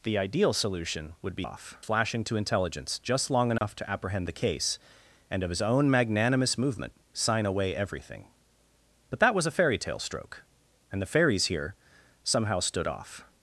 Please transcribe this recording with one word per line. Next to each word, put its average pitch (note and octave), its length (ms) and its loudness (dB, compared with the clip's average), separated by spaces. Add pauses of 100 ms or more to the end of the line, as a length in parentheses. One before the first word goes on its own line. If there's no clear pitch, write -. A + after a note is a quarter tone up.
The G#2+ 140 2
ideal B2 340 4
solution E2 680 -2
would F2+ 140 -4
be F2+ 100 -4
off - 380 -10
flashing A2 440 0
to A2+ 120 -2
intelligence F#2 640 -2
just - 320 -2
long B2 200 4
enough A2 260 0
to - 140 -8
apprehend G2 380 -2
the F2 60 -6
case - 440 -2 (540)
and, F#2 140 0
of F2 40 -2
his E2+ 120 -2
own B2+ 280 4
magnanimous B2 720 2
movement, A#2 340 -2 (200)
sign A2 340 0
away F#2+ 280 0
everything; C#2 520 -6 (840)
but B2+ 100 -2
that A#3 120 6
was E3+ 140 2
a D#3+ 40 0
fairy C#3+ 280 4
tale A#1+ 220 -6
stroke, - 420 -10 (480)
and G2 100 -2
the F#2+ 60 -2
fairies D3 380 4
here D#2+ 320 -4 (480)
somehow G#2 340 2
stood E2+ 300 -2
off. - 340 -10 (200)